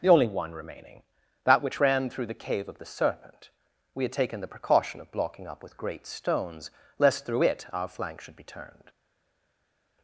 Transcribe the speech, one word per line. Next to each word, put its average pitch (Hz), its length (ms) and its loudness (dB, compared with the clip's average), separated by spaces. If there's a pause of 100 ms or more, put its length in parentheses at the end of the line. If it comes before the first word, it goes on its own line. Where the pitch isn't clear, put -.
The 180 80 4
only 151 180 8
one 87 260 -4
remaining, 78 500 -14 (420)
that 131 160 8
which 139 200 -2
ran 135 300 4
through 120 200 -6
the 107 60 -8
cave 101 340 -4
of 87 100 -12
the - 80 -14
serpent, - 640 -4 (460)
we 131 80 -2
had 120 80 -2
taken 120 280 -2
the 110 80 -6
precaution - 520 0
of 78 100 -16
blocking 90 380 -4
up 76 160 -12
with - 140 -16
great 92 280 -6
stones, 90 640 -4 (300)
lest 143 260 4
through 120 160 0
it 113 300 0
our 92 160 -4
flank 82 320 -8
should 80 160 -18
be - 80 -20
turned. - 400 -16 (1200)